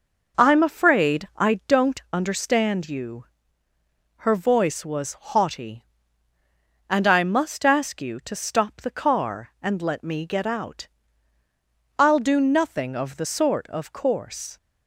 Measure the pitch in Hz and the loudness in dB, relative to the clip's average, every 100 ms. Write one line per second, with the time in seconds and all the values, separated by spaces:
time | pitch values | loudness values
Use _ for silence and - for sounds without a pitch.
0 | _ _ _ - 254 294 320 - 349 247 | _ _ _ 4 6 6 2 2 2 4
1 | 151 151 190 - 214 220 - 269 269 - | 2 0 -6 -2 0 0 2 2 2 -2
2 | _ 180 185 190 - 233 214 196 156 139 | _ -4 -2 -4 0 0 2 -2 -4 -8
3 | 120 120 - _ _ _ _ _ _ _ | -8 -12 -16 _ _ _ _ _ _ _
4 | _ _ 226 208 247 247 175 - 156 147 | _ _ 0 0 2 2 2 -2 -6 -6
5 | 143 - - 220 180 - 113 113 _ _ | -6 -12 -2 0 0 -2 -14 -14 _ _
6 | _ _ _ _ _ _ _ _ _ 196 | _ _ _ _ _ _ _ _ _ 0
7 | 196 180 180 220 311 - 277 285 - - | 4 4 4 0 -2 0 2 2 0 -10
8 | 131 117 - - - 233 208 - 247 - | -10 -10 -10 -10 -2 -2 -2 -6 -10 -2
9 | 302 240 123 104 123 _ 190 196 165 151 | 0 0 -2 -6 -12 _ -6 -2 -4 -4
10 | 165 156 165 196 202 233 135 - - _ | -6 -6 -4 -4 -4 -6 -8 -14 -20 _
11 | _ _ _ _ _ _ _ _ _ - | _ _ _ _ _ _ _ _ _ 2
12 | 294 302 233 285 269 294 320 - 127 131 | 4 4 2 2 2 2 0 -4 -6 -4
13 | 139 139 160 - 302 165 - 156 151 - | -6 -6 -8 -2 0 0 -4 -10 -10 -4
14 | 269 185 - - - - _ _ | -2 -2 -8 -14 -16 -18 _ _